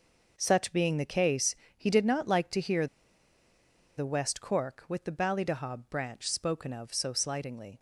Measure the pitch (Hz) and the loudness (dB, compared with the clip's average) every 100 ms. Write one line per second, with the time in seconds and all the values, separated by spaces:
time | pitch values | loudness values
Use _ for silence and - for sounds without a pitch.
0 | _ _ _ _ - 185 - 175 170 156 | _ _ _ _ 4 4 4 0 2 0
1 | 143 180 180 135 - - - _ 208 214 | 0 2 2 2 -2 -4 -18 _ 4 4
2 | 214 277 - 185 170 190 170 175 151 _ | 4 0 2 2 2 -4 0 0 0 _
3 | _ _ _ _ _ _ _ _ _ - | _ _ _ _ _ _ _ _ _ -6
4 | 139 147 139 - - 190 131 - - 175 | -2 0 0 -4 0 0 0 -10 -6 -6
5 | - 156 185 196 180 139 131 123 120 147 | -4 -2 0 0 0 -2 -4 -8 -6 -4
6 | 127 117 - - 165 160 131 120 117 - | -4 -6 -6 -2 -2 -2 -4 -8 -6 -4
7 | 131 123 143 143 135 120 104 113 | -2 -2 -2 -4 -6 -10 -14 -16